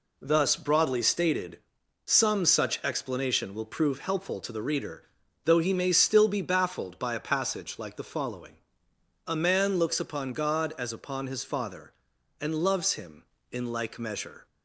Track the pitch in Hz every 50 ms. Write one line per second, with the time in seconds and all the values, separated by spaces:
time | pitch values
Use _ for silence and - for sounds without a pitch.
0 | _ _ _ _ - 135 151 156 143 147 - - - 143 151 156 160 139 131 120
1 | 110 - - - 175 165 143 110 92 87 - - _ _ _ _ _ _ _ _
2 | _ - - - 226 214 214 202 180 147 - - 135 120 - - - 143 131 -
3 | - - 127 127 135 131 117 - 117 98 98 110 110 - - - 160 147 131 -
4 | - - 196 185 - - 113 98 - - 107 110 110 135 151 139 107 92 80 78
5 | _ _ _ _ _ _ _ _ _ 160 165 170 160 185 190 180 180 185 175 -
6 | - - - 214 214 208 190 202 170 147 180 185 185 175 - - 98 92 87 -
7 | 127 123 117 110 - - 147 135 127 - - 101 87 - - - 110 104 - -
8 | 117 - - 160 139 123 101 90 85 - - _ _ _ _ _ _ _ _ _
9 | _ _ _ _ _ - 165 156 165 175 185 190 196 202 196 175 165 160 - -
10 | 165 - - 147 135 131 120 147 151 151 156 160 160 147 - - 123 113 120 101
11 | - - 135 135 135 131 135 120 - - 156 135 120 101 92 80 76 76 _ _
12 | _ _ _ _ _ _ _ _ 147 151 160 156 165 190 196 185 165 - - -
13 | 95 82 76 73 _ _ _ _ _ _ - 123 123 120 117 117 117 113 - -
14 | 117 113 104 - - 85 78 - - _ _ _